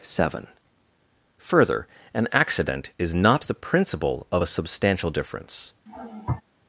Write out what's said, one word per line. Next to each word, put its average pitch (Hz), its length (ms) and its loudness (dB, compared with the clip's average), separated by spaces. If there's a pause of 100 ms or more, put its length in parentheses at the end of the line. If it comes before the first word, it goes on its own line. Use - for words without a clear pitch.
Seven: - 440 -2 (880)
Further, 120 480 2 (260)
an 113 200 0
accident 80 680 0
is 82 160 -2
not 107 300 6
the - 140 -4
principle 76 760 0
of 87 140 2
a 85 60 2
substantial 92 640 0
difference. - 640 -8 (960)